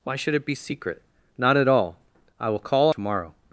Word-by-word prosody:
"Why 130 Hz, -, -5 dB
should 140 Hz, +3 st, -2 dB
it 150 Hz, -1 st, 0 dB
be 145 Hz, -, -2 dB
secret? 135 Hz, -, -8 dB, 0.4 s
Not 125 Hz, +3 st, +5 dB
at 140 Hz, -1 st, +4 dB
all; 90 Hz, -11 st, +3 dB, 0.4 s
I 115 Hz, -, -3 dB
will 105 Hz, -1 st, -1 dB
call 135 Hz, +7 st, +3 dB
tomorrow." 100 Hz, -, -3 dB
130 Hz, 205 wpm, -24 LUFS, 105-140 Hz, 0.4 s, Not